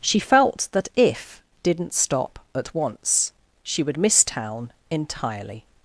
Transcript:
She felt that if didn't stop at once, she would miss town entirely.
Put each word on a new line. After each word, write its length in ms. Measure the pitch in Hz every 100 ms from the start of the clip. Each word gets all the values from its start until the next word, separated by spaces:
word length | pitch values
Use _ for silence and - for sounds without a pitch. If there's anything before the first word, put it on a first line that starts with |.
She 180 | - 214
felt 480 | - 262 269 - -
that 160 | 196 -
if 440 | - 226 117 - - _ _
didn't 320 | 175 170 170
stop 460 | - - 135 - - _ 131
at 180 | -
once, 580 | 160 143 107 - - - _ _ _
she 220 | - -
would 160 | 147 143
miss 260 | 214 -
town 500 | - - 110 113 123 _ _
entirely. 760 | 160 151 - 120 107 101 107 _ _